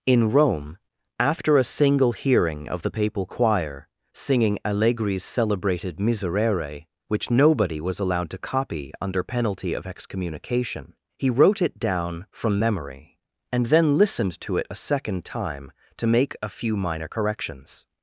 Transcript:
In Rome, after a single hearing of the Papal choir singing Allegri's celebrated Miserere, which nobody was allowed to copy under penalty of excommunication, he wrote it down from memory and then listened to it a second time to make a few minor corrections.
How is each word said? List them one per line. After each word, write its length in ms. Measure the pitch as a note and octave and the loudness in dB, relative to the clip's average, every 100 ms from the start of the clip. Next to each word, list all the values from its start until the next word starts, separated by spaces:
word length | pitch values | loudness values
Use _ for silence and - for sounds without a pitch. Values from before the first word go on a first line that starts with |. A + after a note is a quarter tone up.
| - | 4
In 240 | B2 A2 | 4 4
Rome, 480 | C3 D3 D#2+ D2 E2+ _ _ _ - | 4 4 2 -4 -14 _ _ _ -2
after 400 | B2 E3 - C#3+ | -2 0 2 4
a 40 | |
single 500 | B2 - C#3+ C#3+ B2+ | 2 2 2 4 2
hearing 540 | A2+ C#3 A#2+ E2+ D2+ D2 | 0 2 2 2 -4 -6
of 140 | F2 | -4
the 80 | G2 | -4
Papal 380 | G#2 G#2+ - F#2 | -2 -2 -2 -6
choir 600 | - A#2 G2+ D#2 C#2 - _ _ | 0 0 2 -2 -8 -16 _ _
singing 420 | - - B2+ A2 G#2 | -10 0 2 2 0
Allegri's 580 | G#2 G2+ A2+ A#2 G#2 F#2+ | -2 2 2 2 -2 -2
celebrated 760 | - - A2 G2+ G2 F2+ F#2+ E2 | -2 -2 0 0 0 -2 -4 -2
Miserere, 880 | G#2+ A2 F#2 F#2 A2+ F#2+ D2 D2 - _ _ | 0 0 -2 0 2 0 -4 -10 -16 _ _
which 220 | G#2+ - | -4 2
nobody 500 | B2 D3+ C#3 F#2 D#2 | 4 6 6 2 0
was 200 | E2+ F2+ | -4 -2
allowed 320 | F#2+ F2+ F2 | 0 0 -2
to 80 | F#2+ | -8
copy 520 | - C3 C3+ D#2+ C#2 - | -4 -4 -2 -6 -8 -6
under 240 | G2 F#2 | -4 -2
penalty 520 | - B2 A#2 F#2+ F#2 | -2 -2 -2 -2 -4
of 100 | C#2 | -4
excommunication, 1080 | F#2 - - F#2+ F2 D2+ - B2 A#2+ - C2+ _ _ _ | -6 -10 -8 -4 -4 -6 -2 -2 -2 -8 -12 _ _ _
he 100 | C3 | 0
wrote 320 | A#2+ E3+ G#3 | 6 4 4
it 160 | F3 - | -2 0
down 480 | A2 F2+ E2+ E2+ G2 | -2 0 -2 -6 -10
from 320 | - A2+ G2+ | -4 0 2
memory 580 | A2+ F#2+ C#2+ C2+ D2+ _ _ _ _ | 2 0 -6 -12 -20 _ _ _ _
and 160 | B2 A#2 | -2 4
then 300 | D#3 D#3+ D3 | 4 6 4
listened 420 | G3+ - G2 - | 2 2 -2 -4
to 180 | - F2+ | -4 -4
it 100 | - | -2
a 40 | |
second 500 | - - C#3 - F#2+ | -8 -4 -4 -2 -6
time 480 | - A#2+ F2+ C#2+ C#2 _ _ - | -6 -6 -6 -6 -12 _ _ -4
to 100 | A2+ | 2
make 300 | A#2 C3+ - | 2 0 -4
a 80 | G#2 | -10
few 280 | - A2+ G#2 | -6 -4 -2
minor 320 | F#2 D#2+ D#2+ | -2 -4 -6
corrections. 760 | - G#2 G#2+ - C2+ C2+ - _ _ | -4 -4 -4 -8 -10 -10 -10 _ _